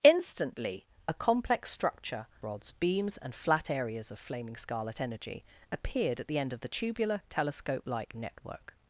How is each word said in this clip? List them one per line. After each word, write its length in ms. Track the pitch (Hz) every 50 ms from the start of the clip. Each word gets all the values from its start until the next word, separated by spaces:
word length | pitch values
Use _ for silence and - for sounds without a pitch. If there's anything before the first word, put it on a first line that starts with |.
| -
Instantly 840 | 285 330 349 339 - - - 165 123 - - - - 185 - - _ - - -
a 60 | - 160
complex 560 | - - - 233 247 240 - 247 - - -
structure 560 | - - - - - - - - 127 107 113 - - - -
rods, 300 | 107 104 104 - - -
beams 420 | - 175 175 185 196 202 202 202
and 180 | - - 131 120
flat 360 | - - 170 156 156 - -
areas 420 | 147 135 127 113 110 113 110 -
of 80 | 104 -
flaming 380 | - - 135 120 117 113 113
scarlet 420 | - - - 120 113 110 110 110 -
energy 460 | 135 120 113 110 - 110 - - - - - - - _
appeared 480 | - - - - - 262 208 139 123 113
at 80 | 123
the 100 | - 151
end 140 | 147 135 131
of 80 | 127 117
the 80 | -
tubular, 540 | - - - 226 226 226 - 220 214 208 196 - _
telescope 560 | - - 147 147 143 - - - 135 131 -
like 300 | - 123 113 107 _ -
network. 600 | 113 113 95 - - - - - - - - - _ _